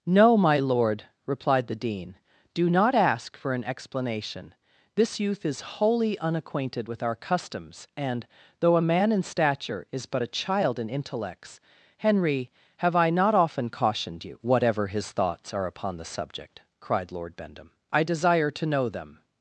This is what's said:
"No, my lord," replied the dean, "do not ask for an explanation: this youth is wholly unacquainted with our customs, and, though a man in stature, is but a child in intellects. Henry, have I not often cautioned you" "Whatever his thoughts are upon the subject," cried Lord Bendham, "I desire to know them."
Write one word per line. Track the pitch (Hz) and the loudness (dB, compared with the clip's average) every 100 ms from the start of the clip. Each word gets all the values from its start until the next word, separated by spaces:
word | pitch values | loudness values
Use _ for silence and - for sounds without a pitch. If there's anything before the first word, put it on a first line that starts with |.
| - | 4
"No, | 190 226 | 6 8
my | 226 170 147 | 8 6 4
lord," | 135 123 113 107 - _ - | 4 2 2 0 -6 _ -6
replied | 139 - 131 123 | -2 2 2 0
the | |
dean, | 113 120 101 90 101 _ _ _ | -4 -4 -4 -8 -16 _ _ _
"do | - 175 | 0 2
not | 175 226 | 4 4
ask | 262 170 117 - - | 4 2 2 -6 -8
for | 139 | -4
an | 127 | -4
explanation: | 110 131 - 135 127 110 - 92 82 _ _ _ _ | -4 -8 -6 -4 -2 -4 -6 -12 -14 _ _ _ _
this | - 226 - | 0 0 0
youth | 202 202 | -2 -2
is | 160 131 - - | -4 -4 -10 -2
wholly | 214 233 220 208 | 0 2 0 0
unacquainted | 165 165 - 147 131 123 110 | -2 -2 -4 -4 -4 -6 -6
with | 117 | -4
our | 120 117 | -4 -4
customs, | - 180 - 110 80 - - - | -2 -2 -2 -12 -12 -18 -16 -8
and, | 139 120 - _ - _ | -4 -4 -8 _ -20 _
though | 170 170 | 4 4
a | 165 | 4
man | 170 214 | 2 2
in | 208 | 0
stature, | - - 151 139 - 101 - | -2 0 0 0 -6 -10 -8
is | 135 | -10
but | - 131 | -4 -4
a | 120 | -4
child | - - 196 165 120 | -4 -2 0 0 -2
in | 110 | -4
intellects. | 139 135 123 98 85 - - _ _ _ _ | -6 -6 -6 -8 -10 -20 -20 _ _ _ _
Henry, | 214 208 170 139 123 _ _ _ | 0 2 2 0 -4 _ _ _
have | 175 | 0
I | 170 165 | 4 2
not | 175 202 | 4 4
often | 214 165 - 120 | 4 2 0 -6
cautioned | - 117 107 - 85 | 0 0 0 -8 -10
you" | 85 - | -14 -8
"Whatever | 117 123 120 107 101 | 2 4 4 2 -2
his | 104 98 | -4 -4
thoughts | - 92 82 - | -2 -2 -2 -8
are | 101 | -6
upon | 90 - 101 85 | -6 -6 -8 -8
the | |
subject," | 80 - 80 - 71 - _ _ | -10 -10 -10 -12 -18 -20 _ _
cried | - 107 92 | -4 -2 -2
Lord | 90 85 | -8 -10
Bendham, | 85 78 76 78 _ _ | -12 -16 -16 -20 _ _
"I | 147 | 0
desire | 160 165 175 170 151 | 0 2 2 2 0
to | - 160 | -2 -2
know | 143 123 | 0 -2
them." | 92 76 76 _ _ | -4 -12 -20 _ _